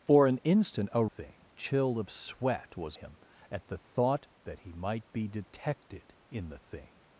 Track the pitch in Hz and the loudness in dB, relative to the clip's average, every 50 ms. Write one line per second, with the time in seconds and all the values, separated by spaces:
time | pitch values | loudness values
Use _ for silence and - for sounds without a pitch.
0 | _ - 143 143 139 135 127 127 - - 185 220 208 - - 120 101 95 - 117 | _ 8 8 8 8 8 4 2 2 4 4 4 4 2 0 -4 -4 0 2 2
1 | 113 107 _ - 80 73 - - - - _ - - - 139 135 135 131 120 113 | 2 2 _ -8 -14 -14 -16 -20 -20 -20 _ -14 -6 -2 0 2 2 2 0 -2
2 | 104 - - - - - - - 123 131 117 - - - - 92 82 76 - - | -4 -6 -10 -16 -14 -16 -8 -2 0 0 0 -2 -6 -12 -10 -8 -8 -8 -8 -10
3 | - - 71 - - - - - - - - 92 - - 98 87 - - - - | -16 -18 -18 -20 -20 -20 -20 -20 -14 -10 -10 -10 -8 -8 -10 -10 -10 -6 0 0
4 | 123 127 139 151 - - _ _ _ 90 73 - - 90 82 85 87 98 110 117 | 2 2 2 -2 -6 -14 _ _ _ -14 -14 -12 -14 -14 -12 -8 -6 -4 -6 -6
5 | 113 _ - 113 110 101 104 107 95 _ - - - 151 143 _ _ _ 104 90 | -8 _ -6 -6 -4 -4 -6 -8 -10 _ -16 -8 -6 -6 -6 _ _ _ -18 -18
6 | _ - - _ _ _ - 110 87 78 71 69 _ _ - 76 65 - _ _ | _ -20 -20 _ _ _ -10 -8 -8 -8 -12 -14 _ _ -16 -16 -16 -18 _ _
7 | _ _ _ | _ _ _